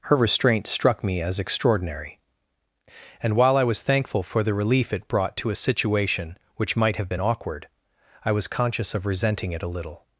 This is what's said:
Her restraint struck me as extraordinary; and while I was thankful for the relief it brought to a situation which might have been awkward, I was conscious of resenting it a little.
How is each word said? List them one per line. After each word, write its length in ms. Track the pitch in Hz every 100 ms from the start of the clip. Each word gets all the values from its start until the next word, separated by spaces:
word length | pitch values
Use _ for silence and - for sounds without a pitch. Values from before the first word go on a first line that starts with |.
Her 120 | -
restraint 520 | 143 113 - 131 110 -
struck 360 | - 131 113
me 180 | 101 90
as 180 | 85 95
extraordinary; 800 | 95 - 127 107 87 76 76 - _ _ _ _ _ _ _ - - -
and 140 | 113
while 220 | 107 127 135
I 60 |
was 180 | 123 110
thankful 420 | - 135 131 101
for 200 | 92 113
the 100 | 107
relief 380 | 101 104 131 123
it 140 | 92 -
brought 280 | 107 95 -
to 120 | 113
a 60 |
situation 840 | 98 - 120 104 104 101 - 85 87 _ -
which 200 | 107 113
might 200 | 113 107
have 140 | 95
been 140 | 90
awkward, 480 | 101 113 92 73 - _ _ _ _ -
I 80 | 110
was 160 | 107 -
conscious 460 | - 120 113 104
of 120 | 104 98
resenting 460 | 92 110 104 92
it 120 | 82
a 40 | 87
little. 380 | 87 80 82 _